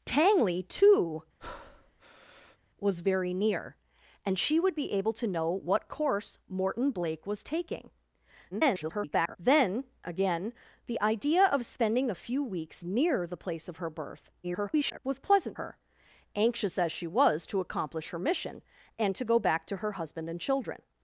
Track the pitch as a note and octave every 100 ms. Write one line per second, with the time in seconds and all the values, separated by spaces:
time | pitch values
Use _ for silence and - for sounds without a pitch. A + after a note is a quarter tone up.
0 | - C#4 E4+ G#4 G3+ F3 F#3 - G4+ F4+
1 | E3+ D#3+ - _ - - - - _ _
2 | - - - - - _ _ _ G3+ F3
3 | F3 F#3+ F3+ F#3 G#3+ F3+ D#2 - _ _
4 | - _ - F#3+ - D#4 F4+ D#4 C4 G3
5 | G3 G#3+ A3+ F3 D#3+ F3+ D#3+ G3+ - -
6 | D4+ G#3 - - _ F#3 F#3+ G#3 C#4 G3+
7 | E3+ D#3+ G3 G#3 - E4 F4 - - _
8 | _ _ _ - - G3+ D4 F#3 D#3 G#3
9 | F3+ F#3 E3 - F3 D4+ G3+ G#3 C4+ _
10 | - E3+ G3 E3+ G3+ - - _ - A3+
11 | G#3+ A3 D4 E4+ G4 C#4 A#3+ - A3 A#3
12 | C4+ F3+ - C4 C4+ F#3 D#3+ - E3+ G#3
13 | B3+ G3 E3+ F3 - E3 - D#3+ E3 D#3+
14 | C#3+ - _ _ F3+ F3 G3+ D4+ C#4 -
15 | C4 C4 - G4+ A#3 - A#2+ - _ _
16 | _ - _ G3+ A3+ - G3 - E3+ -
17 | E3+ F#3+ C4+ D#3+ - G3 F3+ F#3 D#3 D#3+
18 | - E3+ A3 - - - _ _ - -
19 | - - A3+ A#3 F#3+ D#3+ - G3 G#3+ G3
20 | D#3+ - D#3+ F3 - C4+ F3+ - _ _